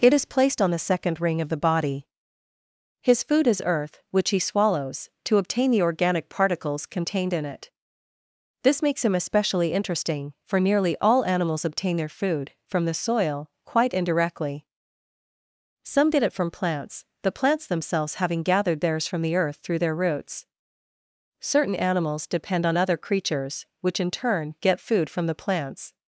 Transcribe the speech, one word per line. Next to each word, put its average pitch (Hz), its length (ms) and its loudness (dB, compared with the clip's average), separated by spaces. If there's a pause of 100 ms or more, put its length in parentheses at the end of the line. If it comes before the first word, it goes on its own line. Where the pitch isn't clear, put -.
It 254 140 8
is 285 120 2
placed 269 360 0
on 185 100 4
the 170 80 0
second 170 400 -2
ring 165 220 0
of 151 80 -4
the 160 80 -2
body. 151 500 0 (920)
His 240 200 4
food 294 280 2
is 208 160 0
earth, 151 360 -2 (100)
which 190 200 2
he 190 80 2
swallows 175 720 0 (160)
to 208 140 4
obtain 254 320 0
the 214 120 4
organic 170 460 0
particles 170 580 -2
contained 185 460 -2
in 151 120 -2
it. - 240 -12 (960)
This 285 180 4
makes 294 240 0
him 202 80 4
especially 180 600 0
interesting, 156 640 -4 (100)
for 190 160 0
nearly 190 400 2
all 233 240 4
animals 175 400 0
obtain 170 320 -2
their 156 120 -2
food 160 440 -4 (120)
from 170 200 -2
the 165 100 -2
soil 156 560 -2 (140)
quite 240 280 0
indirectly. 170 720 -2 (1160)
Some 302 280 2
get 285 120 2
it 202 100 0
from 175 160 -2
plants, 160 540 -6 (200)
the 190 100 0
plants 302 340 0
themselves 160 480 -2
having 165 280 -2
gathered 180 360 0
theirs 160 260 0
from 165 160 -4
the 165 140 0
earth 156 220 -2
through 170 220 -4
their 160 180 0
roots. 170 480 -4 (960)
Certain 233 340 0
animals 170 500 -2
depend 175 400 -2
on 165 120 2
other 180 200 2
creatures, 147 680 -4 (160)
which 180 180 -2
in 180 120 0
turn 165 500 -2
get 185 180 2
food 190 300 0
from 170 180 -4
the 160 80 -2
plants. - 580 -6 (200)